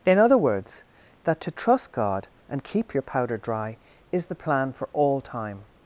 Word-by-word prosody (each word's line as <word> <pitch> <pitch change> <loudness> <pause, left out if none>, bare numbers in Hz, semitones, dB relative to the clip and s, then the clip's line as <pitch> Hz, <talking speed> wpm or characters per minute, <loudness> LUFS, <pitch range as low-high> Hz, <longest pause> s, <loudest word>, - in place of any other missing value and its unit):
In 185 +1 +7
other 235 +6 +9
words, 100 - 0 0.4
that 160 -1 +2
to 175 - -3
"trust 245 - +3
God 100 -5 -2 0.2
and 140 -2 -5
keep 220 +3 -2
your 135 -1 -1
powder 125 -3 -2
dry" 110 0 -5 0.3
is 180 -1 0
the 180 -2 -10
plan 135 -4 0
for - - -8
all 140 -2 +3
time. 105 -5 -9
135 Hz, 185 wpm, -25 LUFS, 110-180 Hz, 0.4 s, other